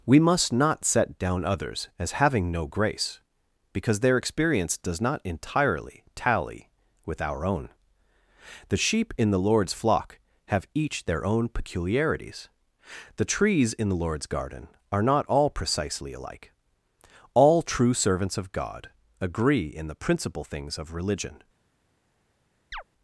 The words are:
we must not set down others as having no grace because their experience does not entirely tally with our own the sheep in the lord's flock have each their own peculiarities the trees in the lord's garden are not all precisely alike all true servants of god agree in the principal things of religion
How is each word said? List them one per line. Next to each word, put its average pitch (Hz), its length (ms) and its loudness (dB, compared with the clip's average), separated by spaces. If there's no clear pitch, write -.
we 135 140 8
must 170 320 4
not 139 320 2
set - 360 2
down 90 260 0
others 76 440 -4
as 87 140 -4
having 120 380 2
no 82 140 -2
grace - 560 -4
because 101 280 0
their 127 180 4
experience 120 600 0
does 85 220 -6
not 123 240 -2
entirely 87 800 -2
tally 65 560 -2
with 80 160 -6
our 73 240 -4
own 85 240 -2
the - 80 0
sheep - 400 0
in 110 120 2
the 98 100 2
lord's 101 340 2
flock - 460 -2
have 98 260 -2
each - 320 -4
their - 180 -2
own 113 260 0
peculiarities - 1000 -4
the 107 80 0
trees 165 480 2
in 107 160 -2
the 95 60 2
lord's 82 300 -2
garden 65 440 -8
are 101 120 2
not 139 240 2
all 139 240 2
precisely - 600 -4
alike - 380 -14
all 151 260 8
true 123 320 2
servants 92 440 0
of 95 140 -8
god - 380 -8
agree 110 460 0
in 78 200 -10
the 76 80 -10
principal 95 480 -4
things 73 360 -10
of 80 140 -12
religion 87 500 -4